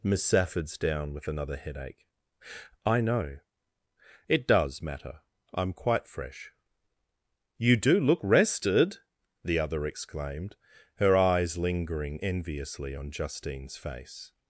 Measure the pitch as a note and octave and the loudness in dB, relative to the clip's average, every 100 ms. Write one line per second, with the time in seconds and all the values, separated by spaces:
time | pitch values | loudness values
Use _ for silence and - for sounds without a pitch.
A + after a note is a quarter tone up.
0 | G2 G2 - G2 F2+ F2+ D#2 - E2 D#2 | 2 0 2 2 2 -4 -6 -4 -2 -2
1 | D2 D2 - D2+ C#2+ C#2+ D#2 C2+ C2+ - | -4 -6 -6 -6 -6 -6 -8 -10 -12 -14
2 | _ _ _ _ - - - _ G#2+ A#2 | _ _ _ _ -18 -18 -20 _ 0 2
3 | A2+ A#2 D2+ C#2 _ _ _ _ _ _ | 2 0 -2 -10 _ _ _ _ _ _
4 | - - - D#3+ B2 G#2 C#2+ - D#2+ C#2 | -20 -20 0 0 4 4 4 -4 -8 -8
5 | C2 - _ _ _ - F#2 - A#2+ A#2 | -12 -16 _ _ _ -2 -2 -2 0 0
6 | - - B1+ - - _ _ _ _ _ | -2 -12 -10 -12 -18 _ _ _ _ _
7 | _ _ _ _ _ _ A#2 A#2 B2+ F#3+ | _ _ _ _ _ _ 4 6 6 4
8 | C3+ E3+ G2 A#2+ G#3+ - G2+ G2+ F3 - | 4 2 6 6 6 0 2 4 4 0
9 | _ _ _ _ E2+ E2 D2+ D#2 D2 - | _ _ _ _ -2 0 0 -2 -4 -6
10 | - D#2 C#2+ C#2+ G2 - _ - _ _ | -12 -8 -6 -6 -10 -12 _ -20 _ _
11 | G2 F#2+ F#2 F2+ F2 E2+ F2 F2+ E2 D#2+ | 4 6 6 4 0 0 0 0 -2 -4
12 | D2 D2+ G2 F#2 D#2+ C#2+ C2+ - C#2+ C#2 | -4 -4 -4 -4 -4 -8 -8 -8 -8 -8
13 | C#2 - D2 - D2+ C2+ C#2 - - B1 | -8 -6 -8 -6 -8 -8 -12 -10 -10 -10
14 | B1+ - - _ | -14 -18 -20 _